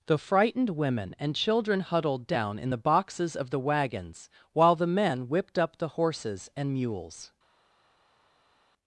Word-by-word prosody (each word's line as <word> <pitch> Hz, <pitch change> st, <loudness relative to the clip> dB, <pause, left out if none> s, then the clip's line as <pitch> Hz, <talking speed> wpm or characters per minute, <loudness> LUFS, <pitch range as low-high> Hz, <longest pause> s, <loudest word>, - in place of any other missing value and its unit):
The 160 Hz, -, +4 dB
frightened 215 Hz, -, +2 dB
women 130 Hz, -, -2 dB
and 145 Hz, +1 st, -3 dB
children 215 Hz, -, +2 dB
huddled 155 Hz, -8 st, -1 dB
down 105 Hz, -3 st, -2 dB
in 125 Hz, +4 st, -4 dB
the 125 Hz, -, -1 dB
boxes 170 Hz, -, +1 dB
of 140 Hz, -2 st, -5 dB
the 140 Hz, +1 st, -2 dB
wagons, 130 Hz, -, -3 dB, 0.2 s
while 165 Hz, +2 st, +7 dB
the 175 Hz, -, 0 dB
men 170 Hz, -9 st, +1 dB
whipped 180 Hz, +4 st, -1 dB
up 165 Hz, -1 st, 0 dB
the 165 Hz, -3 st, -6 dB
horses 115 Hz, -, -2 dB
and 140 Hz, -1 st, -3 dB
mules. 110 Hz, -11 st, -6 dB
150 Hz, 150 wpm, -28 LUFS, 125-175 Hz, 0.2 s, while